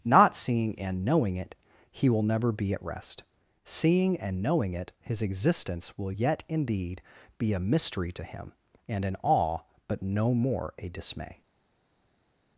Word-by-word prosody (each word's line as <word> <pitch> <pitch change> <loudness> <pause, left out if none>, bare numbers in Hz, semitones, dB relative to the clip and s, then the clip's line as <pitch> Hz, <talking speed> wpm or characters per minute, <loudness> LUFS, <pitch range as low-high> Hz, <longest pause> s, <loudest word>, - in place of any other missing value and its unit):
Not - - +8
seeing 115 -4 +3
and 95 -1 -4
knowing 125 - +2
it, 95 -1 -8 0.4
he 135 - +2
will 110 -2 +2
never 110 +2 +1
be 105 -2 -3
at - - -6
rest; - - -7 0.4
seeing 180 +2 +5
and 95 -2 -5
knowing 110 - +1
it, 90 +1 -8
his 115 -2 -3
existence 95 - 0
will 95 -1 -5
yet 120 +11 -1
indeed 105 - -3 0.4
be 110 -2 -1
a 100 - -1
mystery 95 - 0
to - - -9
him - - -13 0.3
and 100 - -4
an 95 -1 -3
awe, 80 0 +3 0.3
but - - -4
no 105 +5 0
more 120 0 -1
a 95 - -9
dismay. 95 +2 -7
105 Hz, 155 wpm, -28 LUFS, 95-120 Hz, 0.4 s, Not